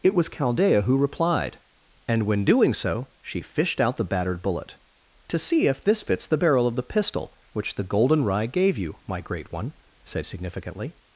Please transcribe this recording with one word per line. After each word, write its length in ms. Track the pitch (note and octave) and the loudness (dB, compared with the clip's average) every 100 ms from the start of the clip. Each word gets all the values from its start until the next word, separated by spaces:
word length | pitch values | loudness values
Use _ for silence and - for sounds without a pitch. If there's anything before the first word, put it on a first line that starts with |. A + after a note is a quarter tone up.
It 120 | F#3 | 2
was 140 | E3+ E3 | 2 -2
Chaldea 520 | - C3 A#2+ G3 A2 | -2 0 2 4 4
who 160 | G2 C3+ | 4 2
replied, 640 | C#3 - E3 D3 C2+ - _ _ _ _ - | 2 0 0 0 -2 -8 _ _ _ _ -2
and 160 | A2+ | 0
when 200 | G#2+ G#2 | 2 2
doing 300 | G2+ B3 F#3+ | 4 4 4
so 340 | G#2+ F#2 F#2 C3 _ | 2 -2 -2 -6 _
she 200 | - F2 | -8 -8
fished 380 | - - F3+ - | -4 -2 -2 0
out 180 | A#2+ B2+ | 0 0
the 60 | |
battered 380 | F#2 F#2+ F2+ F2+ | -2 0 0 -2
bullet. 360 | G2 E2 - - _ _ _ _ - | -2 -4 -8 -20 _ _ _ _ -6
"To 120 | E3 | -4
see 280 | - E4 F3 | 0 2 2
if 140 | C3+ | 2
this 200 | - A3 | 0 0
fits 260 | - F#2 - | 0 -2 0
the 100 | |
barrel 320 | D3+ E3+ C3 A#2+ | 2 4 4 2
of 80 | |
the 80 | A#2+ | -2
pistol 520 | - G#3+ G3+ - - _ _ | -2 -2 -2 -4 -8 _ _
which 220 | G#2+ - | -6 -6
the 80 | - | -6
golden 400 | F#2+ G2+ B2+ D#3 | -2 2 4 4
rye 240 | A2+ G2 A#2 | 2 0 -2
gave 300 | F3 F#3+ C3+ | 0 0 0
you, 200 | E2 - - | -4 -6 -8
my 140 | F2+ | -8
great 320 | - E2+ D2+ | -4 -8 -6
one," 200 | E2 A#2 - _ _ | -6 -8 -10 _ _
said 200 | - F2 | -8 -8
significantly. 720 | D#2 E2 F2 F#2 F2 F2 B2+ - _ | -6 -8 -8 -8 -10 -8 -10 -10 _